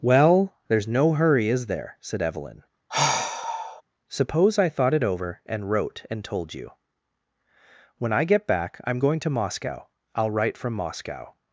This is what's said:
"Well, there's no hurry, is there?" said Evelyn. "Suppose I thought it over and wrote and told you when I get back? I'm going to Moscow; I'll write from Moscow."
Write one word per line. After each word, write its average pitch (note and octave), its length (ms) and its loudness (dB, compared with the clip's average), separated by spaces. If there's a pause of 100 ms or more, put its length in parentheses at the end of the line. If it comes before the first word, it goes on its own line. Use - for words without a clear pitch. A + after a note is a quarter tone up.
"Well, D#3+ 520 6 (120)
there's G#2+ 200 2
no C3+ 260 2
hurry, D3 340 4
is A#2+ 200 0
there?" D#2+ 340 -6
said F#2+ 220 -4
Evelyn. D2 400 -6 (1500)
"Suppose E3+ 480 2
I F#3 100 4
thought C#3 260 0
it D3+ 80 0
over F2+ 440 -2
and G#2 260 -4
wrote G2+ 380 -2
and A2 160 -6
told F2 280 -6
you B1 180 -12 (1300)
when A#2 140 -2
I C3 140 2
get G3+ 200 2
back? F2 380 -2
I'm B2 160 -4
going C#3+ 220 2
to D#3+ 100 -4
Moscow; B2 600 -4 (260)
I'll A2 160 0
write G#2+ 260 0
from A#2+ 160 -6
Moscow." D#2 600 -8 (160)